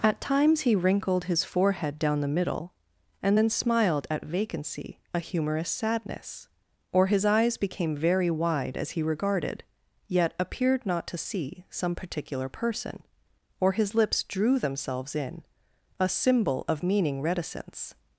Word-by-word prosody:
At 215 Hz, -1 st, +3 dB
times 300 Hz, +3 st, +4 dB
he 240 Hz, -7 st, +4 dB
wrinkled 185 Hz, -1 st, +2 dB
his 175 Hz, -2 st, +2 dB
forehead 180 Hz, -6 st, 0 dB
down 150 Hz, -1 st, +1 dB
the 145 Hz, -, -1 dB
middle, 175 Hz, +2 st, -1 dB, 0.5 s
and 200 Hz, +2 st, +4 dB
then 220 Hz, +1 st, +5 dB
smiled 220 Hz, -, +2 dB
at 155 Hz, -1 st, -2 dB
vacancy 165 Hz, -3 st, -4 dB
a 175 Hz, -, +1 dB
humorous 160 Hz, -1 st, -2 dB
sadness; 225 Hz, +1 st, -3 dB, 0.5 s
or 185 Hz, +1 st, +6 dB
his 200 Hz, 0 st, +2 dB
eyes 225 Hz, +3 st, +4 dB
became 175 Hz, -6 st, -2 dB
very 175 Hz, +3 st, +2 dB
wide 160 Hz, -5 st, -1 dB
as -, -, -3 dB
he 165 Hz, -, -3 dB
regarded, 170 Hz, +5 st, -1 dB, 0.4 s
yet 180 Hz, -4 st, +2 dB
appeared 255 Hz, +7 st, +1 dB
not 175 Hz, -3 st, -1 dB
to 175 Hz, -, -6 dB
see, 180 Hz, -, -5 dB
some 175 Hz, -1 st, -2 dB
particular 145 Hz, -7 st, -5 dB
person; 230 Hz, -, -4 dB, 0.5 s
or 190 Hz, 0 st, +4 dB
his 210 Hz, +1 st, 0 dB
lips 225 Hz, -2 st, +3 dB
drew 230 Hz, +7 st, +2 dB
themselves 135 Hz, -, -3 dB
in, 140 Hz, -4 st, -5 dB, 0.5 s
a 185 Hz, 0 st, +3 dB
symbol 225 Hz, -, +2 dB
of 160 Hz, +1 st, -1 dB
meaning 180 Hz, -8 st, +1 dB
reticence. 170 Hz, +2 st, -4 dB
180 Hz, 150 wpm, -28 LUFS, 155-210 Hz, 0.5 s, or